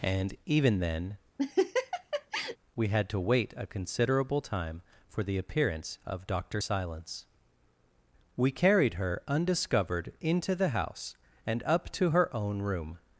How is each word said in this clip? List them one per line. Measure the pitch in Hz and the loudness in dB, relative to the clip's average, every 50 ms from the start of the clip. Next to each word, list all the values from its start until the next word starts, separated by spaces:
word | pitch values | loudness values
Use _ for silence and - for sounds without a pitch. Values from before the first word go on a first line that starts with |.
And, | - 92 95 95 95 98 - _ _ | 2 2 2 2 0 -2 -4 _ _
even | - 147 151 139 123 104 92 | 2 2 6 6 6 4 4
then, | 90 82 80 82 87 92 101 - _ _ _ - 277 277 - 370 370 - - 508 523 - - 698 - _ - 571 - _ - 855 - - - _ _ _ _ | 2 0 0 -2 -4 -6 -8 -12 _ _ _ -4 -4 0 2 0 0 2 0 -4 -2 -2 -10 -10 -8 _ -8 -8 -8 _ -8 -8 -6 -8 -10 _ _ _ _
we | 117 113 104 | -2 0 2
had | 104 110 104 - | 2 0 0 0
to | - 98 | -2 -2
wait | 90 95 127 127 104 - - | 2 2 2 2 2 -2 -6
a | - 110 | -10 -10
considerable | - - 101 92 - - - 120 123 135 135 135 131 143 143 | -8 -6 -8 -6 -4 0 0 2 4 4 2 2 0 -2 -4
time | - - 110 95 82 80 82 82 - _ - - _ _ | -2 -2 -4 -2 -2 -4 -6 -8 -12 _ -20 -20 _ _
for | - - 101 | -6 -4 -2
the | 95 98 95 | 0 0 -2
appearance | 92 - - 151 147 104 80 80 - - - _ _ | -2 -2 -2 0 0 0 0 -4 -6 -10 -14 _ _
of | - 95 92 92 | -8 -8 -6 -4
Doctor | - 98 90 - - - | -2 -2 -2 -2 -4 -4
Silence. | 107 - - 104 98 92 85 80 80 82 - - - - _ _ _ _ _ _ _ _ _ _ _ _ _ _ _ _ _ _ _ _ _ _ | -4 -2 -2 -2 -2 -2 -4 -6 -10 -10 -12 -14 -14 -16 _ _ _ _ _ _ _ _ _ _ _ _ _ _ _ _ _ _ _ _ _ _
We | - 123 139 | 2 2 2
carried | 135 - 170 185 208 202 147 113 85 | 2 4 4 6 6 6 4 4 2
her | 85 98 90 87 - _ | 0 -2 -2 -2 -2 _
undiscovered | - 139 156 175 175 180 - - - 127 107 92 - 92 85 85 - - _ | -2 0 0 2 0 0 -2 0 2 2 2 2 2 -2 -2 -4 -6 -12 _
into | - 160 170 180 - - 185 | -2 0 0 0 0 -2 0
the | 175 190 160 | 0 0 0
house | 113 104 82 - - - - - - _ _ _ _ _ _ | 0 0 -2 -4 -6 -12 -12 -14 -14 _ _ _ _ _ _
and | - 113 117 - | -4 -4 -2 0
up | 139 160 180 - - - | 0 0 0 0 -6 -2
to | - 185 170 | 0 2 4
her | 147 175 175 - - | 4 4 2 2 0
own | 113 104 101 104 101 | -2 -2 0 -2 0
room. | 101 101 95 87 78 78 82 85 _ _ _ | 0 0 -2 -2 -4 -6 -10 -12 _ _ _